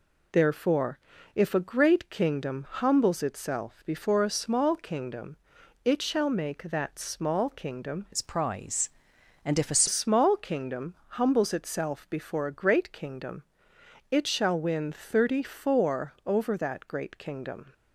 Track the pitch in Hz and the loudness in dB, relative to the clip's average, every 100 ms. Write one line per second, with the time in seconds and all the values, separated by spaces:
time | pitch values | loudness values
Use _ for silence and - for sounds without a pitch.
0 | _ _ _ 170 156 151 180 156 127 131 | _ _ _ 2 2 2 0 0 0 -6
1 | _ - - - 202 190 185 240 302 349 | _ -20 -8 0 2 2 0 4 6 4
2 | - - 165 147 139 135 139 - 254 277 | 0 -2 0 0 -4 -6 -8 -2 4 6
3 | 220 175 143 - - 127 110 _ - 156 | 4 2 -4 -4 -6 -6 -6 _ -8 -4
4 | - 208 208 - - 240 294 330 - 151 | 0 2 2 -2 -2 0 2 0 -4 -6
5 | 127 123 110 151 _ - - _ 240 285 | -6 -8 -12 -16 _ -20 -20 _ 0 0
6 | - 311 294 220 147 143 147 156 139 - | 0 0 0 0 -2 -6 -4 -4 -4 -8
7 | - - 156 170 262 - 151 127 139 156 | -12 -4 0 0 -2 -4 -8 -8 -6 -8
8 | 202 - - 175 143 98 - - - _ | -6 -10 -4 -2 -2 -4 -6 -4 -4 _
9 | _ _ _ _ 143 147 147 143 - - | _ _ _ _ 0 0 2 2 2 0
10 | - 220 320 415 - 151 131 127 147 - | 2 4 4 2 -2 -6 -4 -6 -8 -12
11 | _ - 254 254 208 170 - - 156 139 | _ 0 2 4 2 -2 -4 -4 -4 -6
12 | - 156 - 160 143 139 185 277 - - | -6 -8 -4 -2 -2 0 2 2 0 -12
13 | 143 131 127 123 _ _ _ _ - - | -10 -8 -10 -10 _ _ _ _ -20 -20
14 | _ 285 294 - 196 170 165 160 151 - | _ 0 0 0 2 2 0 0 -2 -6
15 | - 220 240 269 262 - 277 269 170 135 | 0 2 4 0 -4 -4 2 4 4 0
16 | 143 _ - 202 226 202 147 131 - 143 | -4 _ 0 0 0 -2 -2 -4 -6 -6
17 | 135 - - 139 127 - 139 _ _ | -6 -10 -10 -8 -8 -10 -14 _ _